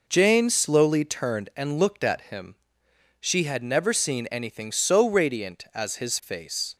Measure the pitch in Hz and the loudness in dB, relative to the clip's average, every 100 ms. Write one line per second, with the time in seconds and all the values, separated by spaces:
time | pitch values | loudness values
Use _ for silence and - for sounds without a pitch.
0 | _ 175 202 226 233 - - 151 151 156 | _ 4 6 6 2 0 4 6 6 4
1 | 151 - 127 110 98 - 143 147 196 - | -2 -4 -4 -4 -6 -8 -4 0 0 2
2 | 120 87 - 101 92 _ _ _ _ _ | -2 -2 -6 -14 -14 _ _ _ _ _
3 | _ _ - 185 147 131 120 139 185 226 | _ _ -4 -2 -2 -4 -2 0 0 -2
4 | - 127 117 120 117 - 110 - - 185 | -2 -4 -4 -8 -8 -10 -8 -4 2 4
5 | 233 202 151 120 95 87 - 113 107 - | 4 2 0 -2 -8 -12 -14 -8 -8 -6
6 | 123 - - 90 82 - - | -6 -6 -6 -12 -8 -8 -8